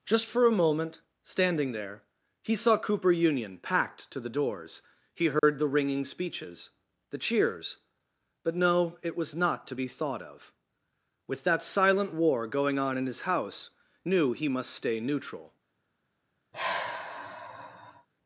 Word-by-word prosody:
Just 225 +1 +4
for 240 +1 +3
a 235 - +7
moment, 160 -5 +1 0.2
standing 170 -8 +1
there, 105 -2 -8 0.4
he 225 - +1
saw 225 +1 +5
Cooper 205 -4 +2
Union 140 - +1
packed - - -1
to - - -6
the 120 - -7
doors, 115 - -4 0.3
he 170 - +2
heard 150 -1 +3
the 150 - +2
ringing 140 -1 +1
speeches, 135 - -6 0.4
the - - -6
cheers. - - +1 0.7
But 165 0 -1
no, 175 -1 +3
it 170 -1 -4
was 160 -3 -3
not 175 +1 0
to 130 - -7
be 130 0 -4
thought 125 - -5
of. - - -18 0.7
With 135 0 -6
that 165 0 +3
silent 195 0 +4
war 160 -8 +2
going 140 +3 0
on 135 -1 0
in 130 - -2
his 125 -2 -3
house - - -2 0.3
knew 165 -8 +3
he 150 +4 -2
must 130 -1 0
stay 115 -3 0
neutral. 140 +4 -5
150 Hz, 145 wpm, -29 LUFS, 130-175 Hz, 0.7 s, a